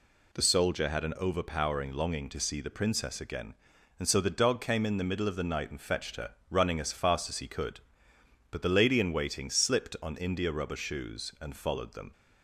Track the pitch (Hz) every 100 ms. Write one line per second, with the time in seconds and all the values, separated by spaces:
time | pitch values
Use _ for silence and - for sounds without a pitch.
0 | _ _ _ - - 92 90 82 76 78
1 | 78 - 92 85 - 82 76 71 69 67
2 | 82 80 69 76 - 76 69 - 104 110
3 | 65 - 71 65 53 - _ _ _ _
4 | 90 104 92 85 117 120 - 113 110 98
5 | 90 98 104 92 87 78 71 73 - 87
6 | - - - - _ 90 90 82 76 -
7 | 90 85 - - - - 69 - _ _
8 | - _ _ _ _ 85 87 95 123 127
9 | 92 78 73 - 67 - - 127 - -
10 | 80 76 90 92 85 76 69 71 - 73
11 | 58 55 - - 73 - 80 67 58 -
12 | 50 - _ _